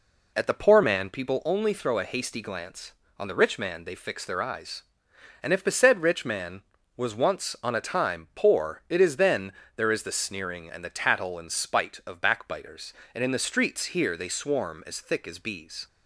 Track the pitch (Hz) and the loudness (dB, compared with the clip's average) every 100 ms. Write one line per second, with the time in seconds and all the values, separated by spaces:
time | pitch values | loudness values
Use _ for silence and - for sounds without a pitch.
0 | _ _ _ - - - - 214 135 98 | _ _ _ -4 -2 2 8 8 8 2
1 | 95 - 131 131 156 196 214 196 139 110 | -2 -6 -2 -2 0 0 0 -2 0 0
2 | 92 127 123 120 104 90 87 - - _ | -2 -4 -4 -8 -8 -8 -10 -14 -18 _
3 | _ _ 98 90 226 - 98 85 85 90 | _ _ -6 2 2 2 -6 -6 -10 -10
4 | - - - 92 123 90 82 - _ _ | -10 -10 -6 -4 -4 -6 -12 -14 _ _
5 | _ _ - - - 190 - - 254 214 | _ _ -20 -10 -2 0 0 6 6 6
6 | 160 175 120 101 87 95 _ _ _ - | 2 2 -2 -4 -4 -10 _ _ _ -6
7 | 120 107 156 190 - - 120 117 - 185 | -6 2 0 2 -6 -4 -2 -2 -2 0
8 | 131 85 80 - 208 170 78 - _ 175 | 0 -2 -10 4 4 6 0 -8 _ 4
9 | 185 135 190 117 95 - - - 110 110 | 4 6 2 2 -2 -12 -18 -2 0 0
10 | 98 - - 98 92 87 82 87 85 - | -2 -4 -4 -4 -6 -8 -12 -12 -10 -2
11 | 135 113 92 87 82 - - - 90 - | 0 0 -2 -6 -6 -6 0 0 0 -8
12 | - 90 98 113 - 76 71 78 - - | -14 0 2 2 -2 -10 -10 -16 -18 -18
13 | - - 127 131 - - 127 - - 180 | -14 -4 -2 0 0 0 0 -2 -4 0
14 | 117 85 90 - 143 139 90 80 80 - | 0 -2 -6 -6 -2 -2 -2 -8 -12 -14
15 | - 170 - 101 113 92 80 - - _ | -6 -6 -6 -10 -8 -10 -12 -14 -16 _